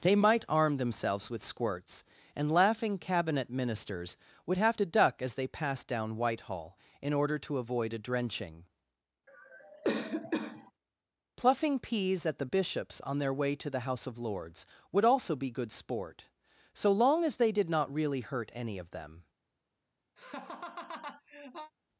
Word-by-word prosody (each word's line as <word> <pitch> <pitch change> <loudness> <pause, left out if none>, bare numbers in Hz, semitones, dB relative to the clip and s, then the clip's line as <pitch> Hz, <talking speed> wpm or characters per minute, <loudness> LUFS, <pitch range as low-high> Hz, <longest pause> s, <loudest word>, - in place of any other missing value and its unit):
They 185 +4 +6
might 215 +2 +6
arm 155 -2 +4
themselves 110 -5 -2
with 115 -3 -7
squirts, - - -5 0.3
and 150 +1 0
laughing 205 +4 +5
Cabinet 160 -7 0
ministers 110 -8 -4 0.3
would 185 +2 +1
have 225 +3 +4
to 205 - +3
duck 165 - +5
as 130 -2 -4
they 130 -1 -2
passed 140 -2 -4
down 110 -2 -3
Whitehall 95 -7 -3 0.2
in 145 +1 -2
order 145 +1 +2
to 145 - -4
avoid 120 -2 -2
a 115 - -4
drenching. 105 -8 -4 2.7
Pluffing 270 +3 +4
peas 190 -7 -1
at 155 -3 -1
the 140 - -3
bishops 190 +7 -2
on 140 +1 -3
their 140 -2 +1
way 140 +1 0
to 145 - -6
the 130 -2 -3
House 130 -4 -3
of 125 -2 -8
Lords 100 -8 -7 0.3
would 200 +4 +4
also 235 - +5
be 135 -1 -4
good 120 -2 -5
sport, - - -7 0.5
so 205 - +4
long 270 +11 +5
as 310 - 0
they 230 -3 +4
did 205 -5 +1
not 150 -4 +1
really 145 -3 0
hurt 120 0 -6
any 115 -5 -6
of 90 -1 -12
them. 80 +3 -13
140 Hz, 145 wpm, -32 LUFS, 115-185 Hz, 2.7 s, They